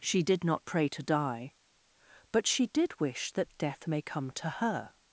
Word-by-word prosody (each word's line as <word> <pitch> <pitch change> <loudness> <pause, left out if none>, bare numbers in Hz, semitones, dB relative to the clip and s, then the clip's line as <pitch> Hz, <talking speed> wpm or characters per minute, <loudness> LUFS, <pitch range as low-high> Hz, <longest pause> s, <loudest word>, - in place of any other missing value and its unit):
She 185 -2 +3
did 185 +1 +3
not 160 -2 +1
pray 160 -4 +2
to 150 +1 -7
die, 140 -3 0 0.8
but 225 -1 +3
she 255 - +6
did 320 +7 0
wish 145 -5 -1
that 185 - -3
death 145 -4 -4
may 150 -2 -1
come 145 -3 -5
to 160 +5 -4
her. 230 +7 -2
160 Hz, 185 wpm, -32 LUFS, 145-185 Hz, 0.8 s, she